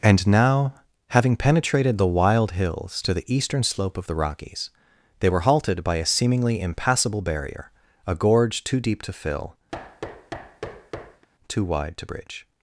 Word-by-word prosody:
And 100 -3 +6
now, 130 +6 +4 0.4
having 120 0 +4
penetrated 140 - +2
the 95 - +4
wild 95 +4 +3
hills 90 -3 -4
to - - 0
the - - -5
eastern 135 +1 0
slope 95 -4 -2
of 90 - -8
the 85 - -5
Rockies 75 -2 -6 0.5
they 95 - +3
were 90 -1 0
halted 125 - +2
by 85 -2 -1
a 80 - -4
seemingly 120 -2 +2
impassable 105 +4 0
barrier 75 -6 -7 0.4
a - - -2
gorge 110 +1 +3
too 130 - -1
deep 110 -4 -4
to - - -9
fill, - - -8 1.9
too 105 - -2
wide 75 -4 -5
to - - -12
bridge. - - -13
105 Hz, 150 wpm, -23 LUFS, 90-125 Hz, 1.9 s, And